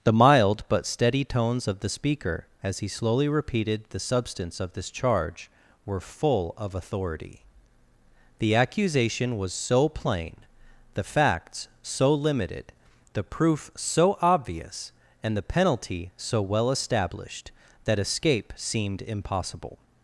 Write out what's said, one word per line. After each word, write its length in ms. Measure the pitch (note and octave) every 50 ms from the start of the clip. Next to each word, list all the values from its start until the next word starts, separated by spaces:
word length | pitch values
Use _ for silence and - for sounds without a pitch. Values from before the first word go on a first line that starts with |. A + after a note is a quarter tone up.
| _
The 100 | A#2+ A2
mild 500 | A2 A#2 C#3 D3 C3 G#2 G2 G#2+ - -
but 200 | _ A2+ F2+ -
steady 360 | - - - A#2+ A#2+ B2 C3+ C#3
tones 440 | _ - B2+ A2+ A#2 A#2+ B2 -
of 140 | G#2+ G2 G2
the 80 | - G2+
speaker, 580 | - - - C#3+ D3 - - F#2 E2 - - _ _ _ -
as 160 | G2 F#2 -
he 80 | G#2
slowly 420 | G2 - - A#2 A2+ A2+ C3 D3 D3
repeated 540 | D3 D3+ C#3+ - - A2+ G#2+ G#2+ G#2+ G#2+ G#2+ _
the 80 | - F#2+
substance 600 | - - B2+ B2 A#2 - - - F#2 E2+ - -
of 140 | F#2+ F2 _
this 160 | F#2+ F2+ -
charge, 640 | - - - B2+ A2+ F2+ D#2+ E2+ E2+ - - _ _ _ _ _ _ _ _
were 140 | G#2 G2 F#2
full 560 | - - - - - D3+ C3 G2+ F2 E2 -
of 160 | - G#2+ G2 F#2+
authority. 680 | F#2 - - - G2 F#2+ F2 D#2+ - - - - - - - _ - _ _ _ _ _ _ _ _ _ _ _ _ _ _ _ _
The 160 | A#2 G#2+ G#2+
accusation 800 | A2+ B2+ - - - G#3 F#3 D3+ C3+ A#2 A2+ - - B2+ B2 B2
was 160 | G#2 F#2+ F#2 -
so 360 | - - - B2 B2+ D3 D#3
plain, 480 | - - - D3+ G#2+ F2 E2 E2 - - - _ _ _ - - - - - - _
the 80 | - G2+
facts 640 | - - D3+ D3+ B2+ F2+ E2 - - - - - - _ _ -
so 320 | - - - C3+ C#3 D3+
limited, 580 | C#3+ C#3+ D#3 D3 B2 F#2+ E2 E2+ - - - _ _ _ _ _ _ _ _
the 120 | _ G#2+ G2
proof 460 | _ - - D#3 E3 D#3+ D3 - - _
so 420 | - - - - D#3+ E3 F#3+ G3 -
obvious, 680 | F3 F3 F3+ E3+ A#2 G2 E2+ D#2+ D#2+ F2+ - - - - _ _ _ _ _ _
and 140 | - A2 A2
the 60 | G2+
penalty 720 | - - - E3+ F#3+ F3+ C3+ - - - F#2+ E2+ F2 F2+ _
so 240 | - - - - A2
well 300 | G2+ F#2+ G2+ G#2+ A#2 B2+
established, 840 | C#3 - - - B2+ A2 F#2 E2+ - G2 F#2+ - - - - - - _ _ _ _ _ -
that 160 | - A2 G2+
escape 540 | F#2+ - - - - D#3+ C#3 G2+ - _ -
seemed 460 | - - - - A#2 G#2 G2+ G2 F2+
impossible. 800 | - - G#2+ G2+ F#2 - G2 F#2 F2 - - F2 - - - _ _ _ _ _